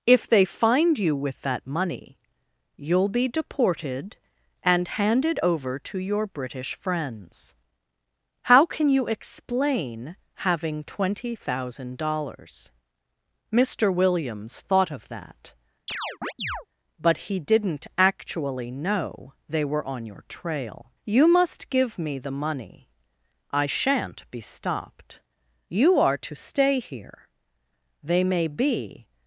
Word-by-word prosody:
"If 250 0 +7
they 200 -4 +7
find 270 - +3
you 165 -7 +1
with 140 -1 -4
that 130 -2 -3
money 170 +6 -4 0.6
you'll 180 +7 +1
be 245 +5 +1
deported 195 - -2 0.5
and 180 0 +4
handed 240 - +1
over 140 -7 0
to 185 +7 -5
your 205 +3 -1
British 130 - -6
friends. 145 - -6 0.9
How 250 +5 +9
can 310 -3 0
you 270 -3 +3
explain 215 - -2 0.3
having 160 -3 -1
twenty 205 +7 -3
thousand 125 - -6
dollars? 155 - -5 0.8
Mister 230 -3 +3
Williams 160 - 0
thought 190 -1 +3
of 145 -4 -11
that, - - -13 1.5
but 165 0 +1
he 195 -2 -1
didn't 185 -2 +1
actually 140 -9 +1
know 150 -2 -4
they 155 -1 -1
were 150 +1 -2
on 130 -4 -6
your 105 -3 -14
trail. 135 -8 -6
You 250 +10 +6
must 355 0 +3
give 260 -5 +1
me 150 -5 -3
the 135 +1 -6
money. 145 -4 -6 0.6
I 145 0 +1
shan't 270 - 0
be 120 - -8
stopped. 105 - -6 0.5
You 280 - +5
are - - +4
to - - -8
stay 275 -2 +2
here. 130 - -14 0.7
They 175 +4 +2
may 180 -3 +1
be 220 - -2
175 Hz, 120 wpm, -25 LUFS, 140-225 Hz, 1.5 s, How